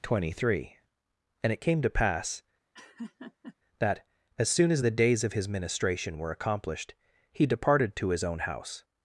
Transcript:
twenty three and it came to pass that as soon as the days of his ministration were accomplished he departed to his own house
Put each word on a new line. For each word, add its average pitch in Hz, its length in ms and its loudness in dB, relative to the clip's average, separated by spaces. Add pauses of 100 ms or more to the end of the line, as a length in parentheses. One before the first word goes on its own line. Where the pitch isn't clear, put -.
twenty 92 400 -2
three 98 340 -2 (640)
and 110 100 2
it - 80 -6
came 165 220 2
to 110 60 2
pass 95 520 0 (1400)
that 101 260 -2 (340)
as 110 100 2
soon 170 220 4
as 143 120 2
the 120 100 4
days 117 320 4
of 113 100 -2
his 101 160 -2
ministration 90 720 -2
were 80 120 -4
accomplished 101 640 -4 (400)
he 151 140 2
departed 123 480 2
to 101 140 -2
his 87 140 0
own 85 160 -2
house - 440 -8 (220)